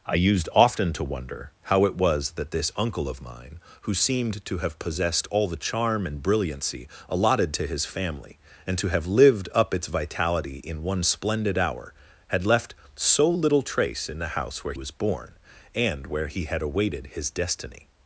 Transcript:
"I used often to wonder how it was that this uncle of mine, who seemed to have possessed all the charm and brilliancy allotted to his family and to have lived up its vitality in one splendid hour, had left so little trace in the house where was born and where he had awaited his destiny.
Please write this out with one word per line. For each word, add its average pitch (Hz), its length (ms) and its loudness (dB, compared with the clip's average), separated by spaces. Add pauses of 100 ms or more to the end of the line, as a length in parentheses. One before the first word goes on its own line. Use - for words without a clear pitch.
"I - 120 -2
used 90 380 4
often 104 400 4
to 78 100 -4
wonder 64 480 -6 (120)
how 98 220 6
it 95 80 0
was 80 380 0
that 76 180 -6
this 78 260 -4
uncle 92 320 -2
of 65 140 -8
mine, 62 380 -14 (220)
who 107 120 -2
seemed 117 520 0
to 95 120 -4
have 82 220 -4
possessed 85 500 -2
all 104 180 2
the 85 100 -4
charm 113 500 -2
and 73 160 -6
brilliancy 78 640 0 (200)
allotted 98 480 2
to 78 120 -2
his 76 180 -4
family 85 540 -6 (260)
and 92 140 -2
to 101 80 -2
have 85 180 0
lived 110 480 6
up 113 220 2
its 90 120 -4
vitality 80 720 -2
in 80 220 -8
one 90 220 -2
splendid 104 540 0
hour, 76 360 -4 (360)
had 90 180 0
left 117 260 2 (220)
so - 340 4
little 151 320 4
trace - 480 -2
in 76 80 -8
the 82 120 -6
house - 340 -6
where 69 100 -4
was 65 180 -10
born 76 460 -4 (360)
and 85 340 -2
where 76 200 -4
he 80 180 -6
had 80 160 -4
awaited 76 460 -2
his - 240 -8
destiny. - 560 -6 (180)